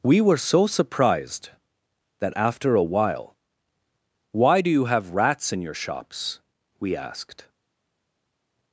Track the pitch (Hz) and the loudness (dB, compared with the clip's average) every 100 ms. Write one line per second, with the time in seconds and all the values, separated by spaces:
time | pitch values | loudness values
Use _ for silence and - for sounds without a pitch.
0 | 123 185 208 156 - 165 208 - - - | 4 4 6 2 2 2 2 0 -2 2
1 | 123 82 64 - - _ _ _ _ _ | 2 2 -4 -14 -18 _ _ _ _ _
2 | _ _ 95 98 113 120 139 113 82 95 | _ _ -6 -2 -4 -2 0 2 2 0
3 | 107 65 55 _ _ _ _ _ _ _ | 0 -4 -12 _ _ _ _ _ _ _
4 | _ _ _ 107 127 185 175 151 123 120 | _ _ _ 2 4 4 2 0 2 -2
5 | 92 90 120 143 - 92 82 73 - 69 | -2 0 0 0 -6 -6 -6 -10 -8 -10
6 | - - - - _ _ _ _ 98 80 | -12 -12 -12 -12 _ _ _ _ -4 -4
7 | 65 - - - _ _ _ _ _ _ | -8 -14 -18 -20 _ _ _ _ _ _
8 | _ _ _ _ _ _ _ | _ _ _ _ _ _ _